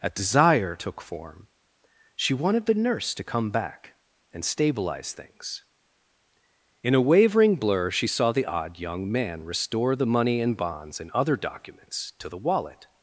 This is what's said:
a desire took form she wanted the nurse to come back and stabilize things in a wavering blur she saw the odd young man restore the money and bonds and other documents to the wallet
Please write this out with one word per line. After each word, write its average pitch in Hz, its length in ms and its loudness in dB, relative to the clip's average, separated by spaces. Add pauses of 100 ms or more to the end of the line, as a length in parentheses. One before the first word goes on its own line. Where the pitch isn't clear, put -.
a 98 60 -2
desire 104 640 4
took - 280 -8
form 82 480 -14 (640)
she - 180 -2
wanted 196 340 0
the 220 80 4
nurse 220 400 0
to - 160 -8
come 113 200 0
back 101 440 -6 (380)
and 85 120 -8
stabilize 104 680 -2
things - 540 -16 (1160)
in 123 120 4
a 131 60 6
wavering 202 560 6
blur 98 340 2
she - 160 -2
saw 117 240 2
the 117 140 0
odd 85 340 -6
young 87 320 -6
man 95 320 -4
restore 113 540 -2
the 127 100 0
money 120 320 2
and 117 160 0
bonds 78 460 -6
and 82 100 -12
other 139 240 2
documents - 840 -10
to - 100 -10
the 90 80 -10
wallet 113 500 -4 (160)